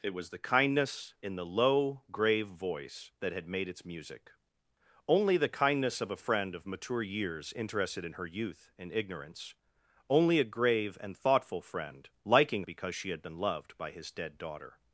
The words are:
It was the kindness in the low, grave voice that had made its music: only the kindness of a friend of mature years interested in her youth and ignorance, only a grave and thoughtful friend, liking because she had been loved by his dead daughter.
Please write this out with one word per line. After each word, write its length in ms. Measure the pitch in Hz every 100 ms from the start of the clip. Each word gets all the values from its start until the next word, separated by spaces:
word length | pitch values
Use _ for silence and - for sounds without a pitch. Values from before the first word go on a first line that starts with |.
It 120 | 104
was 160 | 90 85
the 80 | 92
kindness 720 | - 127 139 139 139 - - _
in 140 | 101
the 100 | 92
low, 560 | 87 95 127 139 139 135 _
grave 360 | 104 110 110 104
voice 640 | 85 92 78 67 - - _
that 140 | 95
had 140 | 90 85
made 220 | 95 92
its 160 | 87
music: 460 | 90 82 73 62 - _ _ _ _ _ _ _ -
only 300 | 175 202 180
the 200 | 143 -
kindness 440 | 139 143 131 -
of 80 | 104
a 80 | 95
friend 380 | - 107 95
of 100 | 87
mature 380 | 95 95 - 120
years 500 | 104 101 95 80 73
interested 500 | - 110 107 92 -
in 100 | 85
her 120 | 80
youth 460 | 87 92 110 - _ -
and 120 | 90
ignorance, 600 | 104 98 82 73 - - - _ _ _ _ _
only 300 | 147 170 165
a 140 | 117
grave 440 | 113 120 113 104 90
and 140 | 104
thoughtful 460 | 90 131 135 - 90
friend, 480 | - 90 76 69 - _
liking 380 | 101 123 151 107
because 340 | 85 87 92
she 140 | 87 98
had 120 | 82
been 160 | 82 82
loved 400 | 101 80 - -
by 140 | 80
his 200 | 85 78
dead 260 | - 82 76
daughter. 420 | 82 76 67 _ _